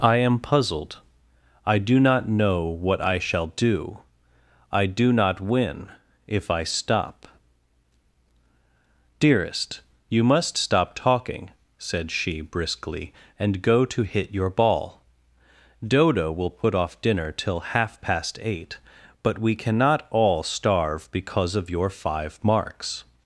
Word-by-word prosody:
I 115 0 +6
am 120 0 +3
puzzled. 120 - 0 0.6
I 105 0 +3
do 120 +6 +4
not 130 -2 +5
know 105 -5 +2
what 90 +3 -1
I 95 -1 +1
shall 85 -2 -1
do. 105 +5 -1 0.7
I 100 -1 +2
do 120 +7 +2
not 95 -5 +2
win 120 +4 -2 0.4
if - - -4
I 85 -1 0
stop" 80 - -2 1.9
"Dearest, - - +2 0.3
you 115 0 +3
must 145 +8 +3
stop - - +2
talking," 125 -2 -1 0.3
said 85 -2 -5
she 80 -1 -2
briskly, 80 +1 -6 0.2
"and 100 -2 -1
go 115 +5 +5
to 125 -1 -3
hit 100 -2 -3
your 95 -2 -1
ball. 115 - 0 0.8
Dodo 140 - +4
will 90 +2 -3
put 110 +5 -1
off 90 -3 -2
dinner 95 -9 0
till 85 +2 -5
half 115 -1 -1
past - - -3
eight, - - -7 0.4
but - - 0
we 110 0 +1
cannot 130 +8 +2
all 110 -7 +3
starve 80 -6 -1
because 95 0 -2
of 100 -4 -3
your 90 +2 -1
five 75 -4 -6
marks." 110 -1 -1
100 Hz, 130 wpm, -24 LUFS, 90-115 Hz, 1.9 s, I